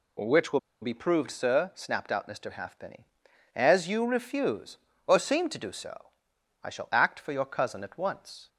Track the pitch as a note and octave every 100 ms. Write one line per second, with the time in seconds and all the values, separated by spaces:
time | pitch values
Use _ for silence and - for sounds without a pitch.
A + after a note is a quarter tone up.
0 | _ - G#2+ D#3 E3 C3+ _ _ A2 A#2
1 | F3+ E3+ C3 - B2+ C3+ F#3 - - A2
2 | - G#2+ - G#2 G#2+ G2 F2+ - F#2 -
3 | - _ _ _ _ - C3+ F#3 E3 G#3+
4 | A#3+ B3 A#3+ C#4+ A3+ G2+ - - _ _
5 | - F#3 - D4 F4 - G2+ - - -
6 | - _ _ _ _ _ - - - A#2
7 | E3 - - C3+ C3+ - B2 G2 G2 -
8 | F#3 D3+ - - -